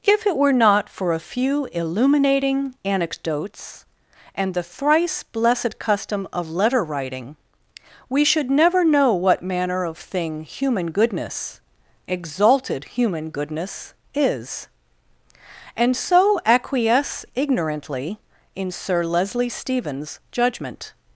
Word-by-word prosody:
If 420 0 +4
it 395 -4 +2
were 285 0 +4
not 210 -5 +5
for 180 -3 -2
a 165 - -2
few 270 - -2
illuminating 275 - +2
anecdotes, 170 -3 -4 0.5
and 190 -2 -2
the 180 - -1
thrice 300 - +1
blessed 235 0 0
custom 205 -2 -2
of 175 -2 -4
letter 215 +8 +2
writing, 135 -3 -6 0.7
we 280 +3 +3
should 300 -2 +3
never 340 +6 +5
know 285 -6 +5
what 180 -1 +2
manner 180 0 -2
of 165 -2 -6
thing 165 -4 -5
human 195 - -2
goodness, 215 +8 -2 0.5
exalted 185 - +1
human 180 -11 -2
goodness, 155 +5 -6 0.2
is; 285 -2 -1 1.1
and 245 +2 +3
so 370 +7 +4
acquiesce 245 +2 +2
ignorantly 160 - -2 0.4
in 190 -1 -4
Sir 175 -1 -1
Leslie 195 +9 0
Stephen's 150 - -5
judgment. 245 +1 -2
210 Hz, 115 wpm, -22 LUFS, 170-270 Hz, 1.1 s, not